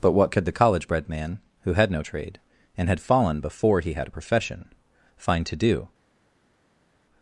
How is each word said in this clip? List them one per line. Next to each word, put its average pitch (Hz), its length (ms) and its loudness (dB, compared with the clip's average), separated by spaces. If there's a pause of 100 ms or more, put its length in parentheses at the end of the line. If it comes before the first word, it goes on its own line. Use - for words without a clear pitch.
But 90 120 4
what 92 180 4
could 92 140 -2
the 85 60 -2
college 101 360 2
bred 80 200 -4
man, 80 320 -8 (220)
who 90 120 -2
had 104 180 2
no 80 100 -2
trade, 78 400 -10 (380)
and 87 100 0
had 90 140 0
fallen 95 400 2
before 92 400 2
he 82 120 -6
had 73 140 -6
a - 100 -16
profession, - 560 -4 (460)
find 85 300 -2
to - 100 -8
do 107 320 0 (1300)